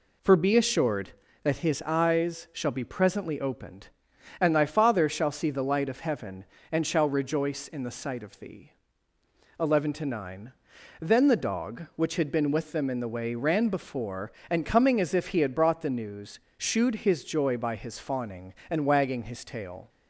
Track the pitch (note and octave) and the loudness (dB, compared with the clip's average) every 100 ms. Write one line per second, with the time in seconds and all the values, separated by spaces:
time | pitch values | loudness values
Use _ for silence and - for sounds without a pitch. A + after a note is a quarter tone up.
0 | _ _ - F#3 F#3 A3+ A3 - B2 G2+ | _ _ 4 6 6 4 4 2 2 0
1 | G2 - _ _ D3 C3+ E3 C#3+ - D#3+ | -6 -14 _ _ -2 0 -2 -2 -2 0
2 | E3+ E3 E3+ E3 - - D#3 C3 A#2+ - | 2 2 0 -6 -14 -4 -4 -2 -8 2
3 | F#3 G3 E3 D3 C#3 B2+ F2+ F#2+ - _ | 2 2 -4 -4 -4 -4 -12 -16 -20 _
4 | _ _ - - F3 D#3 D3 - A3+ G3 | _ _ -20 0 4 4 4 6 6 6
5 | D#3 - D3+ - D#3 C3+ C3+ C#3+ C3+ B2+ | 2 2 -2 0 -2 -2 0 0 -2 -4
6 | D#3+ C#3+ G#2 F#2+ - _ - D#3+ D#3+ E3 | -6 -6 -6 -10 -16 _ -4 -2 0 2
7 | D3+ C#3 C3+ D3+ C#3+ C#3 - D3+ B2 - | 2 0 0 -2 -2 -4 -10 -8 -8 -6
8 | D3 B2 G#2 - - G#2 - _ _ _ | -8 -8 -10 -16 -16 -16 -20 _ _ _
9 | _ _ _ _ _ - D#3+ D3+ D3+ C#3+ | _ _ _ _ _ -4 2 2 2 -4
10 | D3 A2+ F#2 F#2+ A#2 _ _ - - - | -4 -4 -8 -12 -16 _ _ -20 -20 -12
11 | E3 A3+ C#4+ G3+ A#2 F#2 E2+ B2 E3 - | 2 4 4 4 0 -4 -6 -10 -14 -2
12 | D#3+ - D3+ D#3 D3 D3+ - D#3+ C3+ B2 | -2 0 0 0 2 0 -2 -4 -2 -2
13 | A#2 A#2 A#2 A#2+ C#3+ F#3 A3+ F#3+ - C#3 | -4 -4 -4 -2 0 2 0 -2 -6 -6
14 | G#2+ F#2+ G#2 - - E3+ D3+ A3 C4+ A#3+ | -4 -6 -8 -12 -4 -2 4 4 6 2
15 | E3+ F#3 - F3+ C#3 B2+ D#3+ E3 D3+ A#2+ | 2 0 0 0 2 4 2 2 -2 -4
16 | G#2+ G2+ G2+ - _ _ - A3 B3 A3 | -6 -10 -14 -18 _ _ -2 2 0 2
17 | G#3 D#3+ - D#3 C#3 B2 A#2 A2 A#2+ - | 0 0 0 0 2 0 -2 -6 -8 -12
18 | - C3 A2+ F2+ F#2 - - D#3+ C#3+ C#3+ | -6 -6 -6 -12 -16 -18 -6 -2 4 4
19 | C3+ B2+ G#2+ A#2+ - A#2+ F#2 F2+ F2+ _ | 2 -2 -6 -12 -10 -8 -8 -10 -16 _